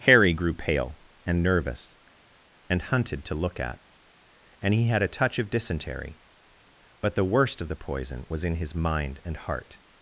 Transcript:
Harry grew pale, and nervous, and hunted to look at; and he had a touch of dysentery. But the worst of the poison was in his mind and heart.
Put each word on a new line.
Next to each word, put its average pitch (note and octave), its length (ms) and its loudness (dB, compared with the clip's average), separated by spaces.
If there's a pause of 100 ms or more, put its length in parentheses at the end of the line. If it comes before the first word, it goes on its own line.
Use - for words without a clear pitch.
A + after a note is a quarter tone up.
Harry G#2+ 280 8
grew E2 200 0
pale, C#2 440 -2 (300)
and F2 160 2
nervous, E2+ 540 -2 (720)
and F2+ 180 0
hunted A2+ 340 -2
to - 120 -6
look E2+ 260 -4
at; B1 200 -6 (800)
and G2 100 2
he A#2 140 2
had A2+ 160 2
a F#2 120 0
touch - 240 0
of A2 120 -2
dysentery. D#2+ 720 -4 (840)
But G#2 140 0
the F#2+ 140 2
worst B2+ 300 2
of D#2 80 -4
the D2+ 80 -4
poison C2 540 -8
was D#2+ 160 -2
in E2 80 0
his E2 200 -4
mind D#2 520 -2
and E2 100 -6
heart. - 420 -8 (240)